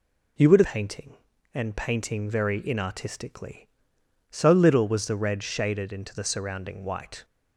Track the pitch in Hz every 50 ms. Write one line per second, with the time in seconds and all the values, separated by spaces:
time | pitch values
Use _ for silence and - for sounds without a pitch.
0 | _ _ _ _ _ _ _ - 147 151 185 196 196 - - 110 107 101 - -
1 | - - - _ _ _ _ _ _ _ _ 123 113 110 104 - - - 120 113
2 | 107 - 117 104 104 104 113 110 107 104 101 107 - - 123 107 95 92 - -
3 | - - - - - 127 _ - - 82 - - _ _ _ _ _ _ _ _
4 | _ _ _ _ _ _ - - - 151 175 185 175 165 139 127 110 104 110 104
5 | - - 110 101 107 104 104 98 - - - - 107 104 104 101 98 98 104 95
6 | 95 - - - 101 - - 104 98 98 95 95 92 90 92 98 95 95 92 -
7 | - - - - - _ _ _ _ _ _